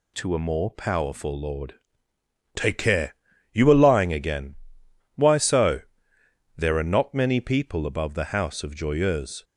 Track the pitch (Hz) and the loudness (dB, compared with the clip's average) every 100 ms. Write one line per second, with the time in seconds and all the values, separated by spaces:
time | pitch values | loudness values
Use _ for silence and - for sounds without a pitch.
0 | _ - 95 82 82 80 87 - - 87 | _ -10 -4 -4 -2 -2 -4 -6 -4 -2
1 | 71 71 78 71 73 69 71 - _ _ | -4 -6 -8 -6 -8 -8 -10 -14 _ _
2 | _ _ _ _ _ - 110 - 113 92 | _ _ _ _ _ -2 -2 0 0 0
3 | 71 _ _ _ _ 104 135 143 143 117 | -2 _ _ _ _ 4 6 8 8 6
4 | 92 78 78 73 69 - - - - _ | 2 -2 -4 -6 -8 -16 -18 -20 -20 _
5 | _ - 147 151 - 135 98 65 - _ | _ 2 4 4 2 2 2 0 -8 _
6 | _ _ _ _ _ - 80 80 80 101 | _ _ _ _ _ -4 -2 0 2 0
7 | - 135 127 123 - 131 139 85 73 73 | 0 -2 0 0 0 -2 -2 -6 -4 -4
8 | 78 78 73 104 82 - 76 73 76 78 | -6 -6 -4 -4 -4 -6 -12 -8 -4 -2
9 | 95 78 64 - _ | -2 -2 -6 -16 _